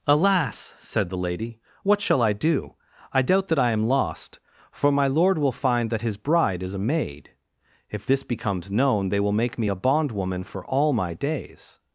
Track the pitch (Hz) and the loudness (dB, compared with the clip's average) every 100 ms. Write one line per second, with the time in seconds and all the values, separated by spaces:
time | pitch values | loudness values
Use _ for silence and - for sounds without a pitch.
0 | - 147 196 190 127 - - - - 113 | 2 4 4 2 0 -6 -14 -16 -4 -2
1 | 90 92 90 87 117 113 _ _ 190 202 | 0 0 -2 -2 -6 -8 _ _ 0 0
2 | - 147 113 104 156 139 71 _ _ - | 2 2 2 2 0 0 -4 _ _ -20
3 | - 135 131 190 190 147 123 110 113 135 | -2 0 2 2 2 2 2 2 2 0
4 | 90 78 - - _ _ - - 143 143 | 0 -6 -16 -20 _ _ -20 0 2 2
5 | 139 143 185 170 143 - 156 120 113 110 | 2 2 2 2 0 0 0 2 0 -2
6 | 117 101 - 165 120 92 92 98 104 160 | -2 -4 0 2 2 -2 -4 -2 -2 -2
7 | 92 71 - _ _ _ _ _ _ 104 | -4 -8 -18 _ _ _ _ _ _ -8
8 | - 135 - 113 110 92 95 101 139 107 | 0 0 0 -2 -2 -2 -2 0 2 2
9 | 98 101 101 104 120 - 107 95 127 151 | 0 0 0 0 0 -2 -2 0 0 0
10 | 147 104 92 92 92 98 - 131 151 120 | -2 -2 -4 -4 -6 -10 -4 -2 0 0
11 | 87 82 143 147 - 78 - - _ | -2 -4 -4 -4 -8 -18 -20 -20 _